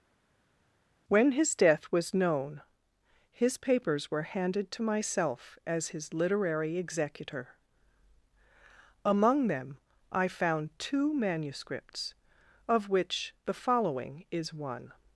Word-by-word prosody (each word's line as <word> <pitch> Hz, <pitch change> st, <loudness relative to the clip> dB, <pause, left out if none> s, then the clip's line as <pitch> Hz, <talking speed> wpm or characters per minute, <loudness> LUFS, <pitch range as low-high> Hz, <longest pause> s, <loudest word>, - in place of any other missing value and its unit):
When 220 Hz, +8 st, +7 dB
his 310 Hz, +3 st, +3 dB
death 155 Hz, -2 st, +6 dB
was 175 Hz, -1 st, 0 dB
known, 150 Hz, -6 st, 0 dB, 0.7 s
his 245 Hz, +1 st, +1 dB
papers 170 Hz, -, 0 dB
were 155 Hz, 0 st, -1 dB
handed 190 Hz, +2 st, -3 dB
to 230 Hz, -, -4 dB
myself 205 Hz, -, -1 dB
as 165 Hz, -1 st, -2 dB
his 155 Hz, -2 st, -9 dB
literary 165 Hz, -2 st, 0 dB
executor. 160 Hz, -4 st, -5 dB, 1.5 s
Among 225 Hz, +6 st, +5 dB
them 140 Hz, -5 st, -4 dB, 0.3 s
I 185 Hz, 0 st, +2 dB
found 160 Hz, -4 st, -1 dB
two 285 Hz, +2 st, 0 dB
manuscripts, 165 Hz, -, -4 dB, 0.5 s
of 230 Hz, -4 st, +2 dB
which 190 Hz, -2 st, 0 dB
the 195 Hz, -, -1 dB
following 180 Hz, -, -1 dB
is 160 Hz, -1 st, -4 dB
one. 140 Hz, -6 st, -9 dB
175 Hz, 105 wpm, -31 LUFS, 155-210 Hz, 1.5 s, When